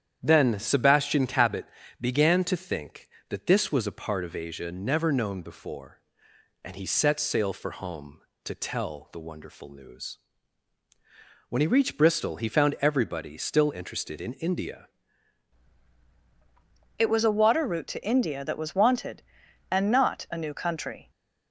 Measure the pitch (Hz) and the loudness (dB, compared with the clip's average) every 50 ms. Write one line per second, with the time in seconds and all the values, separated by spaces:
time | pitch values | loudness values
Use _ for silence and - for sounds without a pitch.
0 | _ _ _ _ - 135 160 156 135 123 110 101 - - - 131 120 139 143 147 | _ _ _ _ 4 6 6 6 6 4 2 0 0 0 0 4 6 6 6 6
1 | - - - 143 131 123 - 131 120 113 101 95 - _ - - - - - _ | 4 0 0 0 0 2 2 2 2 2 2 -4 -8 _ -20 -20 -20 -20 -12 _
2 | 117 123 127 143 151 160 175 180 180 - 185 165 - - 101 82 76 69 _ - | -4 0 2 4 4 4 4 2 2 0 -2 -2 -2 -4 -4 -4 -4 -10 _ -20
3 | - _ _ - _ _ 104 98 _ - 185 208 - - 151 131 101 104 - - | -20 _ _ -20 _ _ -8 -4 _ 4 4 4 4 0 0 0 0 -2 -6 -6
4 | - - 104 95 90 85 85 85 82 82 80 - 85 85 90 92 98 120 143 160 | -4 -2 -2 -2 -2 -4 -4 -6 -6 -6 -6 -6 -6 -6 -6 -4 -2 -2 0 0
5 | 160 160 147 127 113 101 98 95 82 90 - - - 87 76 69 67 69 - _ | 2 2 2 2 0 0 -2 -4 -8 -10 -14 -10 -10 -10 -10 -10 -12 -16 -20 _
6 | _ _ _ _ _ _ _ _ _ _ _ _ - - 92 107 98 - - - | _ _ _ _ _ _ _ _ _ _ _ _ -14 -12 -10 -8 -6 -4 -2 2
7 | - 147 151 - - - - 117 104 98 98 - - 92 - - - 90 85 76 | 2 2 0 0 -4 -2 0 0 0 0 -4 -4 -8 -8 -8 -6 -8 -8 -8 -8
8 | 73 71 71 _ _ _ _ _ _ - 95 _ - - - 123 107 82 76 71 | -10 -14 -18 _ _ _ _ _ _ -12 -8 _ -8 -6 -4 -4 -4 -4 -6 -10
9 | - _ - 85 78 82 78 78 76 78 - - 76 71 69 69 67 64 64 62 | -14 _ -12 -10 -10 -10 -12 -12 -14 -16 -16 -16 -16 -16 -14 -16 -16 -18 -16 -14
10 | - - - _ _ _ _ _ _ _ _ _ _ _ _ _ _ _ _ _ | -14 -14 -14 _ _ _ _ _ _ _ _ _ _ _ _ _ _ _ _ _
11 | _ _ _ - - - - _ _ _ 117 127 151 160 220 277 262 - - - | _ _ _ -20 -20 -20 -20 _ _ _ 0 0 2 4 4 2 2 0 2 4
12 | 151 165 - - - 90 80 - 113 113 - 156 147 147 147 - - 151 147 139 | 4 4 6 2 -4 -4 -4 -4 -4 0 2 4 4 4 2 2 0 2 2 2
13 | 110 87 87 80 78 76 73 - - - - 151 151 151 - 90 92 - - - | 0 0 -2 -6 -6 -8 -10 -10 -10 0 2 2 2 2 -2 -6 -10 -8 -10 -10
14 | - - 78 76 87 104 131 - 160 175 180 123 90 76 65 - - _ _ _ | -8 -8 -8 -8 -6 -8 -6 -4 -4 -4 -2 -2 -4 -6 -8 -12 -18 _ _ _
15 | _ _ _ _ _ _ _ _ _ _ _ _ _ _ _ _ _ _ _ _ | _ _ _ _ _ _ _ _ _ _ _ _ _ _ _ _ _ _ _ _
16 | _ _ _ _ _ _ _ _ _ _ _ _ _ _ _ _ _ _ _ _ | _ _ _ _ _ _ _ _ _ _ _ _ _ _ _ _ _ _ _ _
17 | 233 - 220 220 214 220 208 208 214 214 247 320 311 226 175 165 - - - - | 2 2 2 2 2 2 4 6 4 6 6 4 0 0 -2 -4 -4 -6 -10 -6
18 | - 202 247 262 220 170 139 135 139 139 - - 156 156 - 185 208 247 254 - | -2 0 2 2 2 0 -4 -4 -4 -6 -4 -4 -6 -4 2 4 4 4 4 2
19 | - 127 107 - _ _ _ - - _ _ _ _ _ 185 190 196 202 226 262 | -2 -10 -12 -12 _ _ _ -20 -20 _ _ _ _ _ 0 0 2 2 4 4
20 | 247 165 - - - _ - 165 160 151 143 - - 175 165 156 - 135 113 - | 2 2 0 -4 -10 _ -6 -6 -6 -6 -6 -4 -4 -4 -4 -4 -6 -10 -10 -10
21 | - _ _ _ _ _ _ _ _ _ | -16 _ _ _ _ _ _ _ _ _